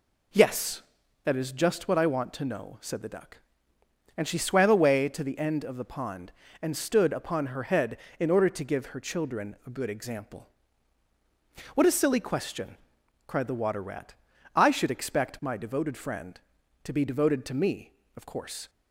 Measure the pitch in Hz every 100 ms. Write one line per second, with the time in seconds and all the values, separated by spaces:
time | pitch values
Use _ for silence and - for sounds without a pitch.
0 | _ _ _ 196 - - - - _ _
1 | _ _ - 131 131 131 170 - - 170
2 | 165 127 123 - 139 104 98 - - 107
3 | 107 - - - _ _ _ _ _ _
4 | _ - 156 170 - 190 196 208 151 135
5 | 143 139 139 131 156 156 120 127 120 -
6 | 120 95 87 _ - - 165 147 - 220
7 | 170 131 - 165 135 131 127 185 117 113
8 | - - 160 190 185 190 135 139 127 131
9 | - 180 151 117 104 - - 127 117 107
10 | 123 110 101 95 - _ _ _ _ _
11 | _ _ _ _ _ - - - 349 -
12 | 294 254 - 143 - - - - _ _
13 | _ _ - 147 123 123 107 104 95 101
14 | - - _ _ - - 247 277 147 123
15 | - 151 127 - 139 110 110 135 156 127
16 | 139 104 90 87 _ _ _ _ - 147
17 | 139 131 151 139 - 131 185 110 - _
18 | _ - - - - - - _ _